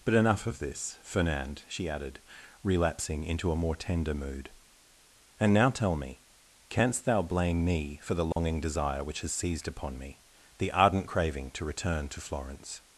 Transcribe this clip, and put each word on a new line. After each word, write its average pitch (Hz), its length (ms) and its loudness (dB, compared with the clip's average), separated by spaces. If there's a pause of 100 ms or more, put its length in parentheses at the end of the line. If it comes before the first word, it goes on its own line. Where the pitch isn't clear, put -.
But 113 120 4
enough 110 320 4
of - 100 -6
this, - 460 -8
Fernand," 73 640 0
she 92 200 -6
added, 73 340 -6 (420)
relapsing 85 600 2
into 82 280 0
a 80 40 2
more 82 200 0
tender 80 400 -2
mood. 69 340 -8 (880)
"And 104 140 6
now 113 160 6
tell 101 260 0
me 67 260 -8 (480)
canst 120 360 0
thou 110 160 4
blame 87 440 2
me 76 360 0
for - 140 -2
the 85 100 0
longing 82 360 0
desire 71 420 -2
which 76 180 -6
has 85 120 -4
seized 87 340 -4
upon 69 320 -8
me 67 220 -14 (360)
the 95 140 -2
ardent 95 360 6
craving 69 460 0
to - 140 -8
return 76 440 -2
to - 120 -12
Florence?" 69 600 -10 (160)